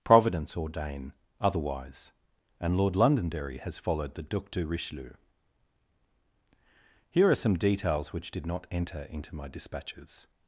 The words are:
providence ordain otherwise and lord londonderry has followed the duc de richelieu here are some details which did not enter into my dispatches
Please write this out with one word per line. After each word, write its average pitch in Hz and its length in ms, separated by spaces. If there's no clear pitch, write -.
providence 101 540
ordain 76 560
otherwise 71 720
and 87 180
lord 98 180
londonderry 85 640
has - 200
followed 78 360
the 82 80
duc - 280
de 87 140
richelieu 69 480
here 190 200
are 156 60
some 101 220
details 92 560
which 82 180
did 76 140
not 85 260
enter 85 320
into 76 320
my 71 120
dispatches - 800